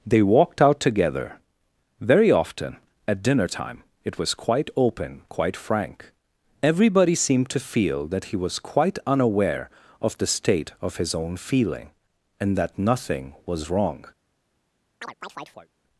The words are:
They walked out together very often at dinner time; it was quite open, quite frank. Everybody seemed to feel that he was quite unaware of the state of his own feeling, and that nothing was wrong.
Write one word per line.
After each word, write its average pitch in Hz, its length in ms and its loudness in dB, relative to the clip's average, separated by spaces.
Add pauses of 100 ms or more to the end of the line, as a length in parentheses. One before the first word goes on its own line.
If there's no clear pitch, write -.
They 110 180 6
walked 120 400 4
out 143 160 6
together 80 580 0 (600)
very 160 320 4
often 80 460 0 (300)
at 98 140 -2
dinner 123 260 2
time; - 360 -10 (220)
it - 120 -8
was 82 160 -4
quite 127 400 -2
open, 117 540 -2
quite 87 300 -4
frank. - 560 -6 (500)
Everybody 180 520 4
seemed 127 340 0
to 135 100 -4
feel 76 480 -2
that 92 240 -4
he 101 60 -4
was 87 220 -4
quite - 460 0
unaware 101 600 0 (320)
of 113 160 -2
the 98 100 -4
state - 540 -2
of 90 160 -8
his 85 180 -4
own 85 220 -6
feeling, 87 540 -2 (500)
and 101 180 0
that 85 200 -4
nothing 87 560 -2 (120)
was 78 240 -6
wrong. 85 360 -2 (1900)